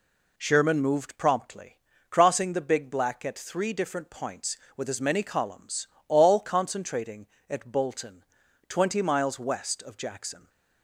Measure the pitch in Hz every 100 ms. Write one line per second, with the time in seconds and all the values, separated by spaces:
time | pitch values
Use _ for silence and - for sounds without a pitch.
0 | _ _ _ _ - 147 151 156 135 143
1 | 135 - 156 123 - 101 92 _ _ _
2 | _ - 175 180 185 175 143 156 139 135
3 | 123 123 139 - - 170 214 196 185 180
4 | 156 - 123 90 - - - - 135 120
5 | 135 180 208 160 107 95 - - - _
6 | _ 151 170 208 - 185 185 196 180 127
7 | 110 107 101 _ _ 139 123 135 131 -
8 | 113 90 _ _ _ _ _ 175 190 202
9 | 180 143 139 131 123 123 - - - 113
10 | 120 98 - 90 95 _ _ _